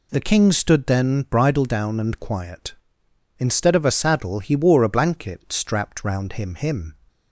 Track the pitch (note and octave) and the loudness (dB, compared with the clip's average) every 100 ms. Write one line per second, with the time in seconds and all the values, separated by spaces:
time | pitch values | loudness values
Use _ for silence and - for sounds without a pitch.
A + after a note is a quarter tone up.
0 | _ C3 - G#3+ G3+ E3+ - D#3 C3 B2+ | _ -6 0 2 4 2 2 2 2 0
1 | C3 C#3 - A#2 C3+ C#3+ B2+ A2 G#2+ A2 | 0 -2 -2 0 2 0 -2 -2 -4 -4
2 | A2 - - G2+ F2 F2+ - - _ _ | -4 -6 -6 -8 -8 -14 -16 -18 _ _
3 | _ _ _ _ B2+ - F3 F3 C#3+ - | _ _ _ _ -2 2 2 2 2 2
4 | D#3 D#3+ F#2 G2+ - C#3+ F3 D3+ A2+ A#2 | 2 0 -2 -8 -2 0 4 4 4 4
5 | D#3+ E3 G2+ F2 _ - - G#2 - - | 2 -2 -10 -14 _ -4 -2 -4 -4 -6
6 | G#2 G2 G2 - F#2+ F2 D3+ B2+ D#2+ - | -4 -4 -4 -6 -8 -6 -4 -4 -8 -14
7 | _ _ _ | _ _ _